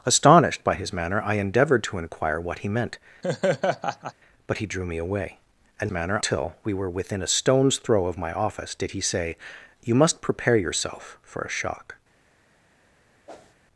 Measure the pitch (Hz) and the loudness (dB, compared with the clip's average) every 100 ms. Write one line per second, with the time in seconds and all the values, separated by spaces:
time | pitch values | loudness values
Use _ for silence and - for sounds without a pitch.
0 | - - 143 170 104 - - 85 98 90 | 2 6 10 10 8 0 -2 -2 -4 -4
1 | 85 104 101 104 98 113 151 123 - 95 | -2 -2 0 -2 2 2 4 2 0 -8
2 | 82 - 80 78 87 - 101 110 113 - | -10 -4 -4 -2 -6 -6 -4 -4 -4 -8
3 | - - 185 156 196 160 190 147 - - | -20 -8 -6 -2 -2 0 -2 -2 -6 -8
4 | 139 - _ _ - 110 98 90 90 82 | -14 -16 _ _ -8 -6 -4 -6 -4 -4
5 | 85 101 90 - _ _ _ - 113 87 | -2 -4 -4 -10 _ _ _ -8 -4 -2
6 | 85 107 - 92 69 - 110 98 95 87 | -2 -2 -2 -2 -4 -6 -6 -4 -4 -6
7 | 90 101 92 - - 131 135 - - 107 | -4 -4 -2 0 2 4 4 2 0 2
8 | 90 90 82 85 104 - 82 - 95 98 | 2 -4 -6 -2 -4 -4 -14 -8 -6 -4
9 | - 101 85 82 - - - _ - 120 | -4 -2 -4 -6 -16 -18 -20 _ 0 4
10 | 160 - - - - 113 80 - - - | 4 2 -4 0 2 2 2 -4 -6 -8
11 | - - - - - - - - - - | -18 -20 -12 -10 -8 -6 -6 -8 -14 -20
12 | _ _ _ _ _ _ _ _ _ _ | _ _ _ _ _ _ _ _ _ _
13 | _ _ - - _ _ _ | _ _ -20 -20 _ _ _